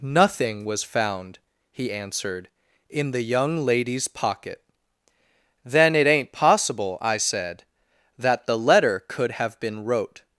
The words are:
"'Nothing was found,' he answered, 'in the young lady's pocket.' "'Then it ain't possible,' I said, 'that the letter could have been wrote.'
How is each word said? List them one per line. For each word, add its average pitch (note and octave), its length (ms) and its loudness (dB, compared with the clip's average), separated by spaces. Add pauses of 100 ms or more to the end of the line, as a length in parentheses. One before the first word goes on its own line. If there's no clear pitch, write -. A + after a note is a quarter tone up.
"'Nothing C3+ 600 0
was G#2+ 180 -6
found,' G2 540 -4 (340)
he B2+ 200 -8
answered, G2 580 -8 (400)
'in C#3+ 220 -4
the B2 100 -2
young C3+ 420 0
lady's B2 440 0
pocket.' - 560 -6 (1000)
"'Then D#3 320 4
it D3 120 4
ain't D3 240 2
possible,' A#2+ 720 2
I A2 160 0
said, F2+ 460 -4 (540)
'that B2 300 0
the A#2 100 0
letter B2 500 4
could A#2+ 240 -4
have A2+ 280 -4
been G#2+ 240 -8
wrote.' A2+ 380 -4 (160)